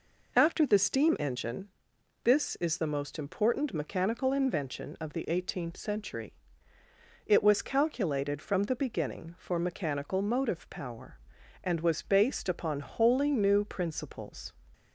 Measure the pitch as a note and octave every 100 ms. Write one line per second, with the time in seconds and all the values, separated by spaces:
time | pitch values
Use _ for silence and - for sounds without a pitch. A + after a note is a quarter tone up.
0 | _ _ _ - D#4 - D4 G3+ - C4+
1 | D#4 - C#3+ B2 A#2 C3 G3+ _ _ _
2 | _ _ A#3 D4 - - E3+ - D#3 D3
3 | C#3+ - C#3+ - A3 - D4 D#3 D3 F#3
4 | F#3+ A#3 C4 C#4 C4+ E3+ C3+ - C3 D#3+
5 | D#3 E3 - F3 - F#3 E3+ - - G#3
6 | - A#2 A2 - _ - _ _ _ _
7 | - - - G#3 G#3 G3+ - C4+ D4+ -
8 | F3+ C#3 C#3+ D3 - F#3+ G3+ B3+ C4 -
9 | C3 - E3 E3+ - E3+ F3 - E3 C#3+
10 | C#3 F#3+ G3+ B3 C4 E3+ - - C3+ A#2
11 | B2+ - - - - - F#3 E3 E3+ D#3
12 | - G3 E3+ - - F3+ E3 D3 C#3+ -
13 | A3+ C4 D4 C4+ G3 G3+ G#3 - F3 -
14 | - - G#2+ - - - - - _